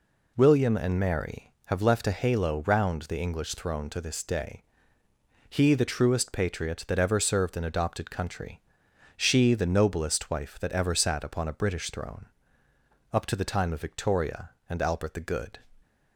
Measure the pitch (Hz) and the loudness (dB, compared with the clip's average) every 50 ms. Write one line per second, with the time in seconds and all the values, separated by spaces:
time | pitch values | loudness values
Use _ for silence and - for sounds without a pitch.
0 | _ _ _ _ _ _ _ 120 123 147 151 139 135 120 110 98 - 92 92 92 | _ _ _ _ _ _ _ 6 8 8 8 6 4 2 2 2 2 0 0 2
1 | 95 92 82 76 - - - - - _ _ _ _ - 101 92 104 113 117 - | 2 2 0 0 -2 -6 -10 -12 -16 _ _ _ _ -6 -4 2 4 2 2 4
2 | - 107 95 - - 123 123 110 90 80 76 76 76 101 101 107 104 92 85 76 | 0 -4 -2 0 0 0 2 2 0 0 -2 -2 2 2 4 4 4 2 0 -2
3 | - - 85 73 85 87 82 80 76 - - - - 87 80 76 73 71 - 87 | -4 -6 -6 -4 -4 -4 -4 -4 -6 -6 -8 -8 -6 -4 -4 -4 -6 -6 -8 -8
4 | 82 80 76 - - - 90 78 67 - - - _ _ _ _ _ _ _ _ | -8 -6 -8 -10 -6 -4 -4 -4 -4 -6 -12 -18 _ _ _ _ _ _ _ _
5 | _ _ _ _ _ _ _ _ _ _ - - 143 147 147 127 120 - - - | _ _ _ _ _ _ _ _ _ _ 0 4 4 4 6 4 2 -2 2 2
6 | 123 123 127 120 - - - - 95 87 - - 82 80 82 - - - 95 90 | 4 4 4 2 -2 -4 -2 -2 -2 -2 -2 -4 -4 -4 -4 -6 -4 -2 2 2
7 | 90 90 110 104 - - 107 98 92 85 - 87 85 82 80 90 85 85 - - | 2 2 2 0 0 0 2 0 0 0 -2 -6 -6 -2 -2 -2 -2 -2 -4 -8
8 | 85 - - - 90 87 - - - - - - _ _ _ _ _ _ _ _ | -12 -8 -6 -6 -6 -6 -6 -10 -12 -12 -12 -20 _ _ _ _ _ _ _ _
9 | - - _ - - - - 127 123 120 120 107 95 87 90 101 107 104 90 85 | -20 -20 _ -2 0 4 4 6 6 6 4 4 2 4 6 6 4 4 4 0
10 | 78 76 - - - - 82 76 71 - - - - - - 90 90 90 85 - | -2 -2 -2 -4 -2 -4 -4 -4 -4 -8 -10 -8 -8 -4 -2 0 0 0 0 2
11 | - 92 78 73 73 80 - 87 80 78 78 _ 104 101 90 80 - - - - | 0 0 0 -2 -6 -8 -6 -4 -4 -4 -4 _ -2 -2 -2 -4 -8 -8 -8 -8
12 | - - - - - _ _ _ _ _ _ _ _ _ _ _ _ _ _ _ | -10 -10 -12 -14 -16 _ _ _ _ _ _ _ _ _ _ _ _ _ _ _
13 | _ _ - 113 - - - 98 95 - - 101 92 85 82 - - 78 _ - | _ _ -2 -2 0 0 -4 -4 -4 -2 0 0 0 0 -2 -4 -8 -10 _ -4
14 | - 107 98 90 80 - - - - - _ _ _ _ 87 82 78 80 82 - | 0 0 2 2 0 -2 -6 -10 -14 -18 _ _ _ _ -4 -2 0 -2 -2 -2
15 | - - _ - 82 - 87 62 58 - - - _ - - - _ _ _ _ | -4 -8 _ -10 -6 -4 -6 -6 -6 -8 -14 -20 _ -20 -20 -20 _ _ _ _
16 | _ _ _ | _ _ _